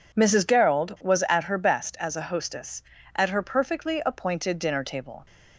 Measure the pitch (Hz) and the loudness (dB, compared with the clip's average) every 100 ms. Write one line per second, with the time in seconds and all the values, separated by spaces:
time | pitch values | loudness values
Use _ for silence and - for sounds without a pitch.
0 | _ - 214 208 175 240 190 143 175 202 | _ 2 4 4 4 4 6 4 -2 -4
1 | 185 185 185 170 160 196 185 123 - - | 2 2 4 0 0 0 0 0 -4 -8
2 | 165 160 160 175 - 127 - - _ - | -8 -6 -6 -6 -6 -12 -12 -16 _ -20
3 | - - 190 202 190 254 262 330 320 320 | -8 -2 0 0 0 -2 0 -4 -2 -2
4 | - - 185 175 185 175 165 139 131 139 | -4 -4 -4 -2 -2 -2 -2 -2 -4 -8
5 | 127 - - - - | -8 -16 -20 -20 -20